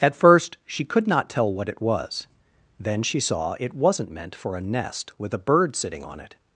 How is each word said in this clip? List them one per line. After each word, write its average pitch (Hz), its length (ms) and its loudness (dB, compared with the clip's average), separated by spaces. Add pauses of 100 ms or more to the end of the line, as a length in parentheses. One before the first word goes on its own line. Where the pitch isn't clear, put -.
At 143 140 2
first 175 500 6
she - 180 -6
could 220 240 0
not 165 220 0
tell 107 240 0
what 98 160 -4
it - 100 -12
was. 104 480 -2 (520)
Then 107 240 -2
she 143 160 -2
saw 85 400 -2
it - 160 -8
wasn't 139 360 0
meant 82 220 -12
for 95 220 -8
a 90 60 -6
nest 104 580 -6
with 104 140 -6
a 117 40 -4
bird 151 380 2
sitting - 280 -8
on 73 160 -14
it. - 160 -18 (200)